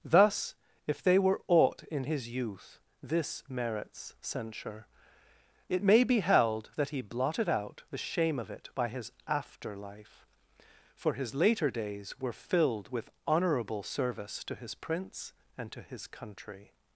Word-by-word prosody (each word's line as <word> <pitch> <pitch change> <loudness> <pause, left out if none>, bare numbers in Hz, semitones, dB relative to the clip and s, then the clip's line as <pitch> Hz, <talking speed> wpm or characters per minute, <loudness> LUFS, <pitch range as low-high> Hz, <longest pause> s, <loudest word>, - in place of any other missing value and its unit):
Thus 200 +4 +6 0.3
if 150 - -1
they 185 +1 +7
were 190 0 +3
aught 170 -3 +6
in 140 -4 -2
his 140 -5 -2
youth 120 -5 -6 0.2
this 165 -1 -1
merits 120 -5 -5
censure, 110 -1 -6 0.8
it 185 +2 0
may 215 +5 +9
be 250 -2 +4
held 115 - +4
that 145 -2 0
he 140 -3 -3
blotted 130 - -1
out 105 -12 -2
the - - -5
shame 160 -5 0
of 115 - -7
it - - -11
by 120 -2 0
his 120 -1 -7 0.2
after 105 - -3
life, 100 +1 -14 0.7
for - - +1
his 130 -2 -5
later 165 - +4
days 105 -1 -6
were 130 -3 -3
filled 135 - +1
with 120 -3 -5 0.2
honourable 140 - +2
service 120 -7 -3
to - - -6
his - - -9
Prince 170 +4 -5 0.2
and - - -8
to - - -10
his - - -10
country. 105 -1 -13
130 Hz, 150 wpm, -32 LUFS, 110-165 Hz, 0.8 s, may